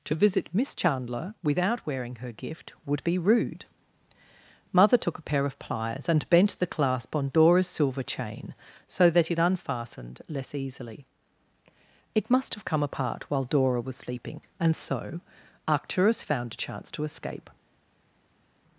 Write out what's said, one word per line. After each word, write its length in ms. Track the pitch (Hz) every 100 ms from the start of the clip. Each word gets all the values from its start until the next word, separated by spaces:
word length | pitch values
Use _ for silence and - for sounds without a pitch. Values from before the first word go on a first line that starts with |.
To 100 | -
visit 340 | 165 202 - -
Miss 220 | 175 277
Chandler 640 | - 170 131 123 120 190 -
without 420 | 156 147 180 240
wearing 320 | - 131 120 113
her 140 | 123
gift 420 | 113 123 160 - -
would 180 | 143 143
be 160 | - 180
rude. 460 | 170 233 131 - - _ _ _ _ _ _ _ _ _ _
Mother 240 | 180 202 247
took 200 | - -
a 100 | -
pair 180 | 147
of 140 | 143 -
pliers 500 | - 120 113 117 -
and 200 | 156 -
bent 280 | 175 202 -
the 100 | 175
clasp 480 | - 135 127 -
on 140 | 151 135
Dora's 380 | 160 160 180 180
silver 360 | - 139 131
chain 520 | 127 - 113 110 - - - - _
so 220 | - 175
that 200 | 165 160
it 80 | 165
unfastened 840 | 175 185 - 123 120 - 120 123 -
less 280 | 143 131
easily. 500 | 143 135 - 120 110 - _ _ _ _ _ _ _ _ _ _
It 160 | 214 -
must 220 | 254 -
have 100 | 214
come 180 | - 151
apart 460 | 143 - 127 - -
while 140 | 139
Dora 380 | 127 143 131 123
was 140 | 123
sleeping, 460 | - - 127 - - _ _
and 160 | 165
so 460 | 160 - 123 107 165 _ - - _ -
Arcturus 540 | 147 - - 196 226
found 320 | - 127 120
a 40 | -
chance 340 | - 107 -
to 120 | -
escape. 460 | 151 - - - - _ _ _ _ _ _ _ _ _ _ _ _